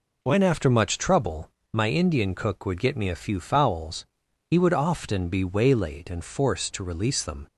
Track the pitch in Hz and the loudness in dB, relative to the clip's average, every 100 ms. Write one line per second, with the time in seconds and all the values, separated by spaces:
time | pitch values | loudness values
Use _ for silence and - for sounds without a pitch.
0 | _ _ 127 196 190 156 139 117 104 - | _ _ 0 4 4 4 4 4 2 -2
1 | - 180 98 78 - _ _ 110 107 151 | 2 2 2 -6 -12 _ _ -2 0 2
2 | 180 147 98 90 110 95 101 90 127 107 | 2 2 0 0 -2 -2 -4 0 -2 0
3 | 98 85 - 95 - 139 139 82 80 - | -4 -4 -4 -4 0 2 2 0 -8 -12
4 | - _ _ _ _ 170 175 160 160 160 | -14 _ _ _ _ 2 4 2 0 -2
5 | - 98 87 95 92 98 127 127 85 76 | -2 -2 0 -2 0 2 4 4 0 -6
6 | - 87 - - 135 - - - 90 85 | -10 -10 -8 -2 0 0 -6 -8 -8 -2
7 | 113 - - 73 71 | -2 -2 -6 -10 -14